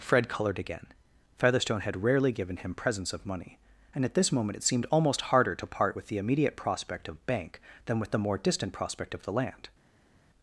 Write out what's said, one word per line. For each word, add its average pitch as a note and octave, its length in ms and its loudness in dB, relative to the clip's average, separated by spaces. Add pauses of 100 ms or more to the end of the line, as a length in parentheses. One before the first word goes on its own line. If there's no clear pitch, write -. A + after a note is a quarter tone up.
Fred B2 260 4
colored G2+ 320 -2
again. F2+ 280 -10 (500)
Featherstone B2 440 2
had F#2 220 -4
rarely C3+ 280 4
given F#2 260 -4
him F2+ 180 -6
presents G2+ 380 -2
of E2+ 120 -12
money, F#2 340 -10 (360)
and C3 100 0
at A#2+ 80 -4
this F#3 180 2
moment G#2+ 240 0
it - 80 -12
seemed A#2+ 280 2
almost D3+ 300 4
harder A2 340 4
to - 120 -8
part G2 300 0
with F#2+ 120 -8
the G#2+ 100 -2
immediate B2 380 2
prospect - 520 -4
of D#2+ 180 -12
bank G2+ 360 -4 (240)
than A2+ 140 0
with G#2+ 120 -4
the A#2+ 60 2
more G2+ 200 2
distant G#2 360 0
prospect - 400 -6
of E2+ 100 -10
the F#2+ 80 -4
land. A#2 380 -4 (720)